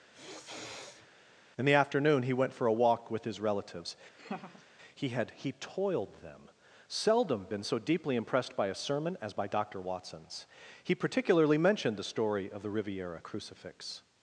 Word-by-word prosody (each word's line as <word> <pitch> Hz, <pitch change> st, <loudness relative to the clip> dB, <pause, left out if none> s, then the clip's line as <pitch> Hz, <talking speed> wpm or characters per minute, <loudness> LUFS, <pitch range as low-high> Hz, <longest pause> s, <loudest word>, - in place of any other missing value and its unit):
In 120 Hz, -, -2 dB
the 145 Hz, -, +7 dB
afternoon 140 Hz, 0 st, +5 dB
he 130 Hz, +1 st, 0 dB
went 130 Hz, +1 st, +1 dB
for -, -, 0 dB
a 110 Hz, -, +5 dB
walk 115 Hz, 0 st, +3 dB
with 110 Hz, 0 st, -4 dB
his 110 Hz, -4 st, -6 dB
relatives. 100 Hz, -5 st, -3 dB, 1.0 s
He 140 Hz, -, -4 dB
had, 115 Hz, -3 st, -3 dB
he 140 Hz, -, -5 dB
toiled 195 Hz, +7 st, -3 dB
them, -, -, -18 dB, 0.4 s
seldom 220 Hz, -, +2 dB
been 100 Hz, +1 st, -6 dB
so 110 Hz, -, -1 dB
deeply 150 Hz, +2 st, 0 dB
impressed 130 Hz, +3 st, -1 dB
by -, -, +1 dB
a 95 Hz, -, -4 dB
sermon 155 Hz, +6 st, -2 dB
as 105 Hz, -2 st, -7 dB
by 100 Hz, -, -3 dB
Doctor 105 Hz, 0 st, -3 dB
Watson's. 90 Hz, -3 st, -9 dB, 0.4 s
He 180 Hz, -, +2 dB
particularly 160 Hz, -, +4 dB
mentioned 180 Hz, -, +3 dB
the 100 Hz, -, -7 dB
story 105 Hz, -2 st, -1 dB
of 105 Hz, -1 st, -11 dB
the 105 Hz, -, -5 dB
Riviera 95 Hz, -5 st, -5 dB
crucifix. -, -, -11 dB
115 Hz, 155 wpm, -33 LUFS, 100-145 Hz, 1.0 s, the